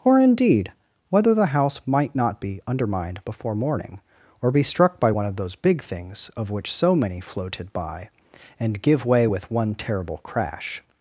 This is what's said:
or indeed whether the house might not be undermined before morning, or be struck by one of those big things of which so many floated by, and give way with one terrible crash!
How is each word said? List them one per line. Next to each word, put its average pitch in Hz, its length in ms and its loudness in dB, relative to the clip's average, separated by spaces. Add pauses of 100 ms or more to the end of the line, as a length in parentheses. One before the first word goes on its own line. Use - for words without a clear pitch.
or 262 160 6
indeed 233 520 4 (380)
whether 214 240 4
the 214 140 2
house 139 380 0
might 139 300 0
not 120 240 0
be 98 260 -8
undermined 101 600 -2
before 110 280 -8
morning, 107 460 -4 (420)
or 123 80 2
be 143 140 2
struck 175 360 2
by 113 120 4
one 104 160 0
of 98 120 -6
those 92 180 -6
big 175 280 0
things 92 540 -12
of 104 140 -6
which 101 200 -6
so 180 240 2
many 98 240 0
floated 92 540 -10
by, 85 360 -8 (500)
and 107 220 -2
give 143 240 2
way 120 220 4
with 101 260 -2
one 110 220 0
terrible 92 460 -6
crash! - 640 -8 (180)